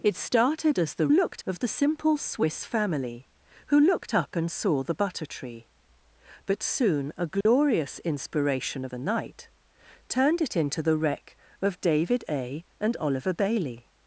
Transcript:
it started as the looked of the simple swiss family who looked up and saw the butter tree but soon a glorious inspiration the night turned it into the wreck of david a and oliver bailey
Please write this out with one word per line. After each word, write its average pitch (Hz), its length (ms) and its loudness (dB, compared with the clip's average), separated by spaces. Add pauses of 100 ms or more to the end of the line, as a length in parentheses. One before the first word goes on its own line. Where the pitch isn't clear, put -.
it 208 120 2
started 277 640 2
as 160 160 0
the 156 120 2
looked - 360 2
of 180 140 -4
the 247 100 -2
simple 302 480 2
swiss - 480 -4
family 139 640 -4 (380)
who 294 120 4
looked 311 360 4
up 170 200 0
and 170 160 0
saw 147 320 0
the 160 120 -2
butter 185 320 -2
tree 117 420 -12 (760)
but 196 160 -2
soon 151 560 0
a 175 80 -2
glorious 220 720 2
inspiration 143 920 -2
the 127 100 -8
night 160 500 -6 (600)
turned 294 320 2
it 294 140 -2
into 156 260 0
the 160 160 2
wreck 156 400 -4 (240)
of 190 180 -2
david 170 480 2
a 135 380 -6 (140)
and 220 180 0
oliver 147 380 -2
bailey 185 560 -2 (160)